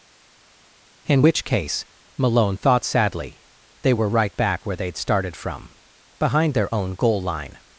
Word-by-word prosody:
In 135 -3 +5
which 155 +3 +5
case, 100 - -1 0.3
Malone 115 -6 +2
thought 125 +5 +3
sadly, - - -1 0.4
they 130 - +3
were 110 -3 +1
right 110 -1 +1
back 105 -3 0
where 100 -4 -4
they'd 90 -2 -6
started 95 -6 -1
from. - - -9 0.5
Behind 155 -1 +2
their 110 -2 0
own 95 -3 -2
goal 110 -1 +1
line. 80 -6 -6
110 Hz, 145 wpm, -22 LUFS, 95-125 Hz, 0.5 s, In